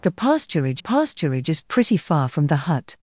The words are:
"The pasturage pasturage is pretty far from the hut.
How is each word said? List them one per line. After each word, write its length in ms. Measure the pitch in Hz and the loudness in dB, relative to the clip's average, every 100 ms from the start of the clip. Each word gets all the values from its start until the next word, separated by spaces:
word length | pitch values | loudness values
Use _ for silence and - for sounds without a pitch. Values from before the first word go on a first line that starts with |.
"The 80 | 185 | -16
pasturage 720 | - 254 302 - 160 131 131 | -4 -2 0 -2 -2 -2 -4
pasturage 720 | - 262 311 - 147 131 143 | -2 0 0 -2 -2 -2 -2
is 140 | 156 | -4
pretty 340 | _ - 233 196 | _ 0 2 2
far 320 | - 160 131 | 2 0 2
from 200 | - 147 | 0 2
the 80 | 147 135 | 2 2
hut. 280 | 139 - - _ | -2 -4 -20 _